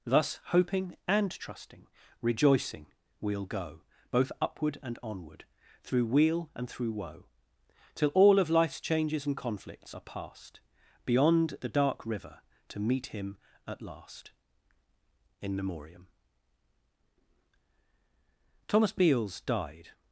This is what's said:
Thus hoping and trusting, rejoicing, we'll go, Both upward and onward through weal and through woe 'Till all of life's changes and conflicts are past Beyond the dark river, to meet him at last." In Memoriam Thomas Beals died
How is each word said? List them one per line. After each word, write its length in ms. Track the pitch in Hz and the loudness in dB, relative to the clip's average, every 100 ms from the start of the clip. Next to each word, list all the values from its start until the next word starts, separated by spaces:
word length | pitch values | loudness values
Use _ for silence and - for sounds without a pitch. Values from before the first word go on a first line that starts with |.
Thus 340 | - 135 - - | 2 2 2 -10
hoping 500 | - 180 180 190 185 - - | 2 2 2 -2 -6 -8 -2
and 240 | 208 202 | 0 0
trusting, 540 | - - - - 95 - _ - _ | -6 -12 -14 -16 -20 -20 _ -20 _
rejoicing, 680 | 117 113 143 135 - 82 76 _ _ _ | -2 4 4 4 0 -12 -14 _ _ _
we'll 260 | 104 101 95 | -4 -2 -4
go, 360 | 104 82 78 _ _ _ | -6 -6 -12 _ _ _
Both 200 | 123 131 - | 0 0 -2
upward 380 | - - 151 143 | -6 -2 -4 -4
and 160 | 131 117 | -10 -8
onward 420 | 113 98 80 76 - _ _ _ | -6 -8 -10 -16 -20 _ _ _
through 220 | - 127 117 | -2 0 4
weal 440 | 139 156 165 165 - | 4 4 2 -6 -10
and 140 | 123 | -10
through 220 | - 117 | -4 -4
woe 360 | 107 85 80 - _ _ _ _ _ _ | -4 -8 -12 -20 _ _ _ _ _ _
'Till 160 | - 147 | -2 0
all 240 | 185 202 196 | 6 8 6
of 100 | 156 | 4
life's 320 | 165 165 - | 4 2 -2
changes 460 | - 160 156 151 143 | -2 0 0 -2 -4
and 100 | 139 | -4
conflicts 580 | 123 104 - - - | -4 -4 -8 -14 -14
are 60 | - | -14
past 600 | - 101 82 - - - _ _ _ _ | -10 -10 -10 -14 -20 -20 _ _ _ _
Beyond 540 | - 120 151 165 160 - | 0 4 6 4 2 -4
the 80 | 120 | -4
dark 360 | 147 139 - 113 | 0 0 -2 -6
river, 360 | 104 76 - _ _ _ | -8 -8 -20 _ _ _
to 100 | 104 | -4
meet 280 | 107 131 - | -2 -2 -4
him 300 | 107 98 98 _ _ - | -8 -8 -10 _ _ -12
at 160 | - | -10
last." 500 | 101 80 - - - _ _ _ _ _ _ _ _ _ _ _ | -10 -14 -16 -20 -20 _ _ _ _ _ _ _ _ _ _ _
In 140 | 101 98 | -6 -4
Memoriam 500 | 95 82 76 90 95 _ _ _ _ _ _ _ _ _ _ _ _ _ _ _ _ _ _ _ _ _ _ _ _ _ - | -4 -6 -12 -18 -20 _ _ _ _ _ _ _ _ _ _ _ _ _ _ _ _ _ _ _ _ _ _ _ _ _ 2
Thomas 260 | 214 214 | 2 2
Beals 480 | - 180 127 104 - | 4 4 4 0 -6
died 500 | - 113 76 80 - _ _ | -2 -2 -2 -10 -20 _ _